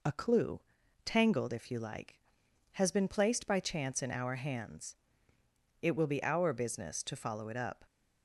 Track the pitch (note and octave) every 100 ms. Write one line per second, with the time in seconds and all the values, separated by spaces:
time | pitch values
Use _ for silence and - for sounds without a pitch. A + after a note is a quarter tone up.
0 | D3+ - - A#3 - - _ _ _ _
1 | - A3+ A3+ D#3 A#2 A#2 - A#2+ A2 -
2 | - _ _ _ _ _ _ - F#3+ G3+
3 | F#3+ - G#3 B3 - G3 - E3 C3 C3
4 | B2+ B2 B2+ B2+ C#3+ B2 G#2 - - -
5 | _ _ _ _ _ _ _ _ E3 D#3
6 | D3+ C#3+ - D#3+ F3 A#2+ A#2 - E2 -
7 | - - A#2+ A2 A2 A#2 A2+ - - _
8 | _ _